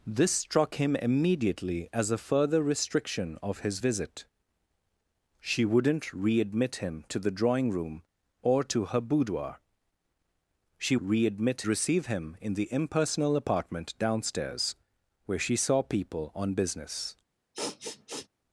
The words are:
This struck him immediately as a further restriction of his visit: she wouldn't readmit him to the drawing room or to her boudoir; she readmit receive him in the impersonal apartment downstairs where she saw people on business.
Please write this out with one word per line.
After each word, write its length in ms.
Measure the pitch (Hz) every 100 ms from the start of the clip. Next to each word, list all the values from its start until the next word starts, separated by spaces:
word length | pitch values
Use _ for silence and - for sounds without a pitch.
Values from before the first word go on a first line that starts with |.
This 260 | - 110 185
struck 440 | - - 160 151
him 200 | - 143
immediately 920 | 139 120 135 170 175 107 87 90 85 82
as 160 | 117 107
a 80 | 113
further 460 | - 139 143 160
restriction 760 | 147 147 - 156 - - 85 78
of 160 | 101 95
his 200 | 107 98
visit: 480 | 127 104 80 - - _ _ _ _ _ _ _ _ _ _ _
she 260 | - - 110
wouldn't 380 | 117 131 156 -
readmit 640 | 92 101 113 104 107 127 -
him 280 | 95 80 -
to 100 | 107
the 100 | 101
drawing 400 | 95 117 127 127
room 340 | 92 82 80 _ _ _ _
or 220 | 120 131
to 220 | 135 123 98
her 140 | 123
boudoir; 600 | 117 151 117 80 69 - _ _ _ _ _ _ _ _ _ _ _ _
she 180 | - 127
readmit 600 | 92 110 113 101 117 127 107
receive 400 | 107 - 175 139
him 300 | 101 78 85
in 140 | 107
the 180 | 98 104
impersonal 640 | 131 156 160 156 - 147 147
apartment 580 | - 95 - 85 85 -
downstairs 760 | 110 110 - 92 67 64 - - _ _ _ _ -
where 120 | 92
she 180 | - 120
saw 260 | - 135
people 500 | 131 107 90 82 76
on 200 | - 98
business. 640 | 95 92 82 73 - - - _ _ _ - - - - - - - - _ _